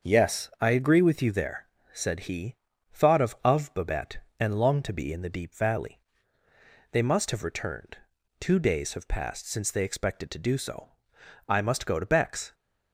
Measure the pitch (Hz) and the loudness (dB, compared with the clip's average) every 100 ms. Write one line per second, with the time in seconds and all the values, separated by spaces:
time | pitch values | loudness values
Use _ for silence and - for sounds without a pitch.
0 | 85 110 104 - - - 113 123 135 165 | 4 4 4 0 -10 -2 2 2 4 6
1 | 175 151 120 98 69 - _ _ _ - | 6 2 0 0 -4 -8 _ _ _ -6
2 | - 85 - 90 101 - _ _ _ - | -4 -4 -6 -8 -8 -12 _ _ _ 4
3 | 151 160 120 - 123 147 147 - 82 76 | 6 6 2 2 2 2 0 -6 -4 -6
4 | - - - _ 110 104 123 143 135 90 | -6 -12 -14 _ -2 2 2 2 -2 -6
5 | 67 82 90 90 85 - 110 110 - - | -6 -6 -6 -6 -8 -2 -2 0 -6 -14
6 | _ _ _ _ _ _ - - _ 120 | _ _ _ _ _ _ -20 -20 _ 0
7 | 120 190 - 110 82 - 92 62 - - | 2 0 0 -4 -6 -6 -6 -8 -14 -20
8 | _ _ _ _ - 185 120 78 73 - | _ _ _ _ 0 2 2 0 -4 -10
9 | - - 64 - - 113 98 104 98 - | -4 -4 -2 -8 -8 -6 -4 -2 -4 -2
10 | 98 - 80 76 120 131 - - - _ | -4 -4 -12 -4 -2 -2 -4 -12 -16 _
11 | _ _ - - - 101 104 127 - 82 | _ _ -20 -20 -2 0 0 -2 -2 -2
12 | 101 160 - - - _ _ _ _ | 2 0 0 -6 -12 _ _ _ _